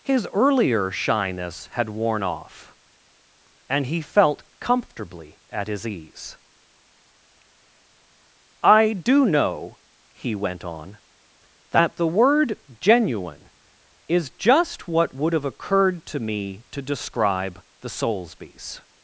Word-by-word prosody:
His 265 -5 0
earlier 200 - +3
shyness 95 -4 -2
had 120 -2 -2
worn 110 -1 -2
off, 90 -3 -8 0.9
and 140 +1 +1
he 165 +6 -3
felt 150 -1 +3 0.2
comfortably 105 - -4
at 100 -1 -5
his 105 +1 -6
ease. 85 -9 -10 2.3
"I 215 +1 +7
do 260 +9 +4
know," 155 - 0 0.3
he 115 - -6
went 100 -3 -5
on, 85 +3 -11 0.7
"that 170 -1 +3
the 170 -1 +1
word 245 - +3 0.2
'genuine' 120 - +2 0.6
is 170 -5 0
just 325 - +2
what 165 -3 +1
would 155 +5 -1
have 150 -3 0
occurred 190 +4 0
to - - -5
me 105 -1 -6
to 140 - -7
describe 100 -9 -2 0.2
the - - -8
Soulsbys. 95 -7 -6
130 Hz, 110 wpm, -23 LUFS, -, 2.3 s, I